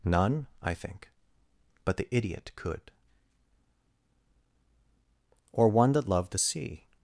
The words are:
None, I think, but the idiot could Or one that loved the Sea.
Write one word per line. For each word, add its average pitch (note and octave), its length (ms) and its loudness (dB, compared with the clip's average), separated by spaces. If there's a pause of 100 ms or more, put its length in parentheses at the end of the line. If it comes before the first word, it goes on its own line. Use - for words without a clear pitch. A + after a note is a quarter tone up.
None, G2+ 440 0 (140)
I F2 120 -4
think, - 360 -14 (760)
but F#2+ 120 -2
the - 180 -6
idiot A2+ 400 -6
could - 360 -10 (2500)
Or A2+ 180 4
one A#2 240 4
that D3 140 0
loved F2+ 240 0
the G2 80 -4
Sea. - 480 -6 (180)